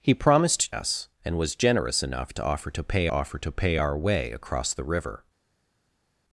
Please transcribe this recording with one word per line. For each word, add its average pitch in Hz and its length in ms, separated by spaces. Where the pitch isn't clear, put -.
He 131 120
promised 156 580
us, - 380
and 82 100
was 80 200
generous 110 480
enough 64 300
to - 100
offer 73 260
to - 140
pay 90 260
offer 71 260
to 78 140
pay 85 240
our 73 200
way 76 360
across - 420
the - 80
river. 73 420